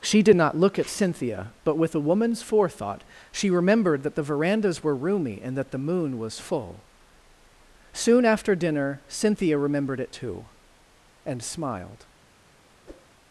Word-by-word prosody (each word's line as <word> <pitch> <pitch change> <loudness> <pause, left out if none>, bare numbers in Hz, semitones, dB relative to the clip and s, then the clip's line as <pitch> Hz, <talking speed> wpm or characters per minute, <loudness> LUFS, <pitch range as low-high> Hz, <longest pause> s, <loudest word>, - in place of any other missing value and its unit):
She 215 -1 +5
did 215 0 +9
not 155 -3 +3
look 195 +3 +3
at - - -1
Cynthia, 120 - -3
but 155 -1 +1
with 165 0 +1
a 160 - 0
woman's 210 +9 +1
forethought 165 - -1 0.3
she 200 - 0
remembered 180 -4 +3
that 150 - -4
the 160 - -1
verandas 170 +6 0
were 150 -2 +1
roomy 145 - -3
and 130 +3 -7
that 135 - -5
the 135 - -6
moon 150 -2 -2
was 110 -1 -8
full - - -7 1.1
soon 240 +2 +4
after 215 -2 +4
dinner. 145 -6 -2
Cynthia 195 -8 +1
remembered 140 -2 -2
it 125 - -8
too - - -11 0.8
and 125 - -7
smiled. 125 - -8
155 Hz, 150 wpm, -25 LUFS, 135-195 Hz, 1.1 s, did